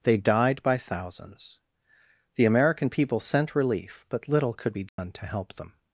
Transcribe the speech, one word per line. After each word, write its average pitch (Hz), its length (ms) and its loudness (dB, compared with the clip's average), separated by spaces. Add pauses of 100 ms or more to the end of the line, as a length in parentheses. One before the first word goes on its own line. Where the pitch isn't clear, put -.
They 117 140 4
died 117 460 2
by 131 140 2
thousands. 90 800 -10 (760)
The 123 100 4
American 131 440 4
people 123 300 0
sent 147 360 0
relief, 117 540 -2
but - 180 -6
little 143 260 2
could 110 200 -4
be 98 120 -6
done 90 300 -10
to - 120 -12
help 101 280 -8
them. 85 200 -14 (200)